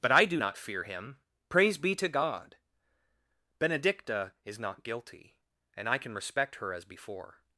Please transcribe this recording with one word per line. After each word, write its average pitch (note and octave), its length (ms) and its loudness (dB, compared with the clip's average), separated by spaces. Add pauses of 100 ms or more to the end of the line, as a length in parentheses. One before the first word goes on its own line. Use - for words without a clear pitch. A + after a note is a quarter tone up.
But A#2+ 100 2
I C3+ 140 10
do C#3 160 0
not G2+ 180 0
fear F#2+ 280 -8
him. G2+ 340 -10 (300)
Praise F#3+ 280 6
be F3+ 200 0
to F#3 120 -2
God! C#3+ 480 -2 (1000)
Benedicta D3 760 0 (120)
is G#2+ 140 -12
not G2 260 -6
guilty, A2+ 540 -10 (360)
and G#2 140 -6
I C3 100 2
can A#2+ 160 -8
respect - 420 -4
her F#2+ 160 -6
as F2+ 120 -10
before. F#2+ 580 -16 (140)